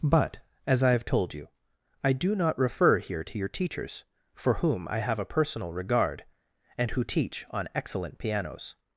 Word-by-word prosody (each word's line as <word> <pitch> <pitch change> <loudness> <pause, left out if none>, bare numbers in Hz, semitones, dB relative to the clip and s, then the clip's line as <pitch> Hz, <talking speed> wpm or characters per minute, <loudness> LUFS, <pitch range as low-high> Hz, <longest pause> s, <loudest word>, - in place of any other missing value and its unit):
But, 150 0 +4 0.3
as 130 -1 +4
I 130 -1 +7
have 120 -1 +3
told 90 -8 0
you, 75 -1 -10 0.5
I 135 - +4
do 180 +10 +1
not 165 -6 +1
refer 130 -2 +5
here 80 - -5
to - - -8
your 100 -1 -2
teachers, 180 - -5 0.3
for - - +1
whom 85 -4 0
I 110 - -1
have 110 0 0
a 100 - -3
personal 150 - -1
regard, 90 +2 0 0.5
and 120 -2 0
who 125 -1 0
teach - - -2
on - - -3
excellent - - -4
pianos. 105 -4 -4
120 Hz, 180 wpm, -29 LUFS, 100-140 Hz, 0.5 s, I